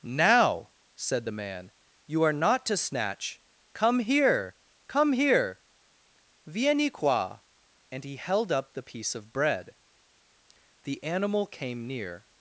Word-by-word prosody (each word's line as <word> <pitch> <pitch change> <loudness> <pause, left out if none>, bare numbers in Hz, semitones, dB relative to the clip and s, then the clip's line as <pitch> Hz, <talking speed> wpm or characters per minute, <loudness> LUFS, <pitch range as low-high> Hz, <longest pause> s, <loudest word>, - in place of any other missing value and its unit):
"Now," 180 - +4 0.2
said 120 - -2
the 115 - -5
man, 95 -3 -9 0.3
"you 160 +2 -1
are 155 -1 +5
not 220 - +2
to 210 - +1
snatch. - - -3 0.3
Come 235 +3 +3
here. 285 - +3 0.3
Come 295 +1 +3
here. 290 - +3 0.9
Vieni 290 - +2
qua!" 140 - -1 0.5
And 130 +2 -10
he 140 -1 -10
held 200 - -1
up 135 0 -2
the 135 - -9
piece 120 -2 -5
of 110 -1 -13
bread. - - -1 1.1
The 140 - -7
animal 200 +5 -1
came 120 -8 -8
near. 105 -6 -9
160 Hz, 130 wpm, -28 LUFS, -, 1.1 s, are